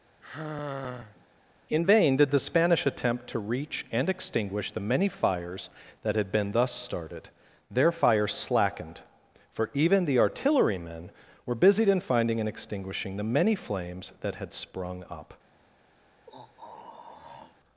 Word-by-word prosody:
In 160 +2 +1
vain 170 -8 +6
did 145 -1 +5
the 140 - +4
Spanish 170 +3 +2
attempt 125 -2 -1
to 120 - -3
reach 120 +8 -4
and 130 +9 0
extinguish 105 - -2
the - - -6
many 130 - +1
fires 90 - -3 0.3
that 105 -1 -1
had 105 -3 -1
been 100 -1 0
thus 125 +2 +2
started. 120 -10 -7 0.4
Their 135 +7 +4
fire 110 -11 +3
slackened, - - -1 0.5
for 110 0 -2
even 175 +6 +3
the 135 -5 +2
artillerymen 90 - +1 0.3
were 120 - -2
busied 200 - +5
in 195 -1 +5
finding 115 -6 +1
and 110 - -1
extinguishing 95 -2 -6
the 105 - -4
many 140 - +2
flames 90 - -7
that - - -5
had - - -10
sprung 90 -1 -7
up. - - -13
120 Hz, 130 wpm, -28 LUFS, 100-155 Hz, 0.5 s, vain